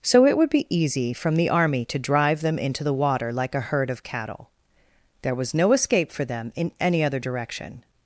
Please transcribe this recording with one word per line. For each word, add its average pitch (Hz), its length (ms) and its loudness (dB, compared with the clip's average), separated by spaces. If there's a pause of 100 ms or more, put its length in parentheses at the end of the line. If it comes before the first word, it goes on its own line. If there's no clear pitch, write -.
So 247 240 6
it 277 120 4
would 311 120 4
be - 200 2
easy 139 440 0
from 160 220 -2
the 165 140 2
army 147 360 0
to - 140 -6
drive 147 420 0
them 160 160 -2
into 135 260 -4
the 143 100 0
water 131 380 0
like 127 220 -4
a 139 80 -2
herd 135 280 -2
of 123 140 -8
cattle; 110 460 -10 (720)
there 127 140 -2
was 123 180 -4
no 180 200 4
escape 214 380 2
for 143 140 -4
them 117 300 -8
in 165 240 -2
any 170 240 2
other 139 160 0
direction. 123 640 -8 (220)